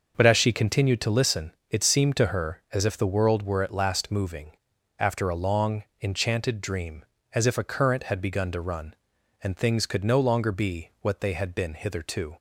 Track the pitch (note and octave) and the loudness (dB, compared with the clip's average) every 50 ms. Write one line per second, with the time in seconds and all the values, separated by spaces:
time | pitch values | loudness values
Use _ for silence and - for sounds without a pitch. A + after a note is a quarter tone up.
0 | _ _ _ - A2+ A#2 A2+ - - B2+ A2 - A#2 G2+ - D3 C#3 C3+ B2 A2 | _ _ _ 6 6 6 8 8 4 2 2 2 0 0 2 2 2 2 2 2
1 | - A2+ G#2 B2 C3+ - - - D#2 D#2+ _ _ _ _ - G#2+ - - - C#3+ | 0 0 2 2 2 2 0 -2 -6 -10 _ _ _ _ -2 0 2 2 4 4
2 | C#3 C#3+ C3+ - A#2+ F2+ - F#2 D#2+ D#2 E2+ - _ _ - G#2 F#2+ G#2+ - - | 2 2 4 2 2 2 2 -2 -2 -4 -6 -10 _ _ -2 0 0 0 0 0
3 | A2 F#2+ F#2+ G#2 A2 A2 A2 G#2+ G2+ G2+ G2 F#2+ F#2+ - - F#2+ G2 F#2+ F#2 - | -2 0 2 2 4 4 4 2 0 -2 0 0 -2 -2 -2 0 0 0 0 -2
4 | - - G#2 G2+ F#2+ F2 E2 D2 D2+ D#2+ - _ _ _ _ _ _ _ _ - | -4 -2 -2 -2 -2 -4 -6 -10 -12 -14 -20 _ _ _ _ _ _ _ _ -2
5 | G#2 G2+ - - G2+ F#2 F2 E2+ F2+ F#2+ G2+ G#2 G#2+ G#2+ G#2+ G#2+ - _ _ _ | -2 -2 0 -2 -2 -2 -2 -2 -2 0 0 0 0 0 -2 -6 -8 _ _ _
6 | - G2+ F#2+ - - A#2+ A2+ A#2+ - C3+ A2+ G#2 G2 - F#2+ F#2 E2+ E2 D#2 D2+ | -6 -4 -2 -2 0 0 0 0 -2 -4 -4 -4 -6 -6 -4 -4 -6 -8 -10 -16
7 | - _ _ _ _ _ - A#2+ A2 B2 - - - - - - C#3 C3 B2+ B2+ | -20 _ _ _ _ _ -2 2 2 2 2 0 -4 -4 -2 0 0 2 0 -2
8 | - - G#2+ F#2 G2 G2 F2+ G2 F#2+ F2+ F2 F2 E2+ F2+ F2 D#2+ D#2 D#2 - _ | -2 -4 -4 -2 -2 -2 -2 -2 -2 -2 -4 -4 -4 -6 -6 -6 -8 -12 -16 _
9 | _ _ _ _ _ _ _ _ - G2 F#2 - - A#2 A2+ A2+ - - - G2+ | _ _ _ _ _ _ _ _ -6 -6 -2 0 0 2 2 0 -2 -2 -4 -2
10 | F2+ G#2+ B2 C#3 C3+ B2 A#2 A#2+ A2 A2+ G2 F#2 A2 F#2+ F2 E2 E2+ - _ _ | 0 2 2 4 4 2 2 2 2 0 0 0 -2 -2 -2 -6 -10 -14 _ _
11 | - G#2 G2 _ - G2+ F2+ E2 G2 F2+ F2+ - F#2 E2 D#2 - - G#2 - F2 | -4 -4 -2 _ -2 -4 -2 -2 -4 -4 -4 -4 -4 -4 -6 -6 -8 -6 -6 -6
12 | E2 - - G#2+ E2+ D2+ D#2+ - | -8 -6 -6 -6 -6 -8 -10 -16